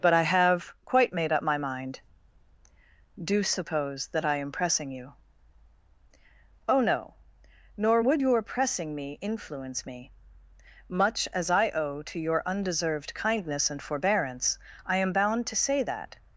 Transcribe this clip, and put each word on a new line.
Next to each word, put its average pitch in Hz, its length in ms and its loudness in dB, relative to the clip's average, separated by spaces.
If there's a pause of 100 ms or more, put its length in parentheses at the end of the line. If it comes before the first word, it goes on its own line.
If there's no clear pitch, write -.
But 170 140 6
I 165 80 4
have 180 500 4 (100)
quite 254 300 4
made 165 180 0
up 156 120 2
my 151 160 0
mind." 131 420 -6 (1200)
"Do 196 220 2
suppose 143 640 -2
that 160 180 -2
I 147 120 2
am 143 160 -4
pressing 156 400 -2
you." 127 220 -12 (1500)
"Oh 269 100 4
no; 165 360 0 (640)
nor 226 240 4
would 269 240 4
your 254 220 4
pressing 190 540 -2
me 143 260 -8
influence 147 640 -6
me. 127 260 -12 (760)
Much 190 420 0
as 175 200 -2
I 202 180 4
owe 147 320 -4
to - 180 -8
your 160 240 0
undeserved 175 720 -2
kindness 180 560 -2
and 143 140 -6
forbearance, 147 760 -2 (260)
I 185 140 0
am 190 160 0
bound 214 320 2
to 226 100 -8
say 277 280 0
that. 120 320 -6 (220)